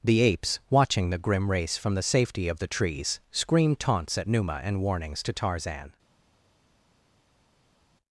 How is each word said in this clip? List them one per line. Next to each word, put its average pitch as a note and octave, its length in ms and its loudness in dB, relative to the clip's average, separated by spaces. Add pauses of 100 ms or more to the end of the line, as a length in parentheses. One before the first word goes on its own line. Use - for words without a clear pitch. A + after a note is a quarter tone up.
The A2+ 180 6
apes, G#2+ 380 2 (120)
watching A#2+ 400 4
the F2+ 80 -2
grim G2 320 0
race F2 260 -2
from G#2 160 -2
the F#2+ 80 0
safety G#2+ 460 0
of E2 100 -4
the F#2+ 100 -4
trees, D2+ 520 -4 (100)
screamed D#3 500 2
taunts F#2 380 0
at F#2 120 -4
Numa F#2+ 360 0
and G2 180 -2
warnings E2+ 420 -4
to A#2+ 100 -4
Tarzan. E2 600 -6 (2250)